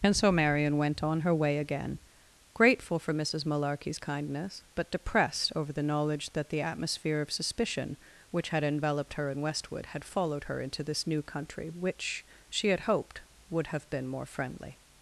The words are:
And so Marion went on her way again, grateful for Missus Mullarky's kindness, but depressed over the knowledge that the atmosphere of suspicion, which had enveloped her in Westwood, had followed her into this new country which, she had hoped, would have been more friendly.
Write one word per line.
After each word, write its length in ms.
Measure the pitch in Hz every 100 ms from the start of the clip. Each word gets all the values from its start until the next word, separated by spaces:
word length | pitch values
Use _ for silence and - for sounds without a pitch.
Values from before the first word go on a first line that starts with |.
And 120 | 202
so 160 | 202 208
Marion 460 | 175 151 147 147 147
went 260 | 147 147
on 180 | 156 160
her 120 | 175
way 260 | 165 147 147
again, 400 | 147 143 127 143 - - - - -
grateful 420 | - 233 262 - 170
for 160 | -
Missus 300 | 156 151 156
Mullarky's 560 | 151 147 143 143 - 151
kindness, 680 | - 143 147 139 185 - -
but 180 | - 170
depressed 600 | 185 - 226 156 - - 160
over 180 | 147
the 80 | 151
knowledge 480 | 147 151 151 151 -
that 160 | 160 147
the 140 | 156
atmosphere 600 | 156 165 160 - 160 151
of 120 | 147
suspicion, 680 | - - - 233 - - 147 - - -
which 200 | 175 -
had 120 | 160
enveloped 520 | 147 147 151 147 143
her 140 | - 147
in 140 | 135
Westwood, 460 | 151 151 - 151 -
had 160 | -
followed 400 | - 202 170 143
her 160 | - 131
into 240 | 131 -
this 240 | 151 147 -
new 140 | 156
country 500 | - 151 147 - 160
which, 500 | 170 185 - - - - - -
she 200 | - 208
had 140 | 180
hoped, 400 | - 185 - - - - -
would 180 | 165 147
have 220 | 151 -
been 160 | 139 131
more 200 | 131 127
friendly. 520 | - 127 - - - - -